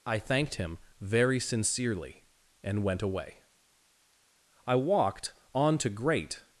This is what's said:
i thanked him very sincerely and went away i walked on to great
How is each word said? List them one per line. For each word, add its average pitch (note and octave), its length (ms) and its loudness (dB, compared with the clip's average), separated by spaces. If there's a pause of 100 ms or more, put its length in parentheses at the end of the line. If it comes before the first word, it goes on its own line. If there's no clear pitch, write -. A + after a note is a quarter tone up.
i A2 120 -2
thanked C3+ 380 0
him E2+ 240 -6 (200)
very A#2+ 400 2
sincerely A2 840 -2 (380)
and G2+ 200 -2
went F#2+ 200 0
away F#2+ 400 -6 (1200)
i B2+ 100 4
walked C3+ 580 2 (200)
on D3+ 260 4
to A#2+ 100 0
great G#2+ 540 -2 (160)